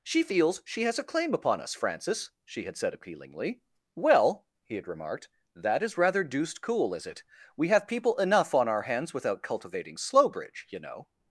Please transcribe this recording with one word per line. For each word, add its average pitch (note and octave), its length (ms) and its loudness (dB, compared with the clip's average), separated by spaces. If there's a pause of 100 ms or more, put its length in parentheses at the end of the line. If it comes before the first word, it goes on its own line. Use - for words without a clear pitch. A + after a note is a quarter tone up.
"She D#4+ 200 2
feels F#3 420 2
she - 160 -6
has A#3 160 0
a C#4 60 -4
claim E4 300 -2
upon A2 280 0
us, - 140 -8
Francis," - 560 -4 (120)
she - 200 -8
had F2+ 120 -8
said F2+ 180 -2
appealingly. D#2 680 -10 (320)
"Well," F3 540 4 (160)
he - 120 -8
had F#2 120 -6
remarked, D#2+ 420 -8 (260)
"that G#2+ 280 0
is A3+ 140 -6
rather F#3 260 2
deuced D3 380 -4
cool, E3+ 340 0
is D#2+ 100 -10
it? - 180 -12 (320)
We D#3 120 0
have G3+ 200 4
people A#3 300 0
enough F#3+ 380 4
on B2 120 6
our G#2+ 140 0
hands B2+ 320 -4
without A#2 300 -4
cultivating F2 540 -6
Slowbridge, - 720 2
you - 100 -10
know." B2 280 -12 (240)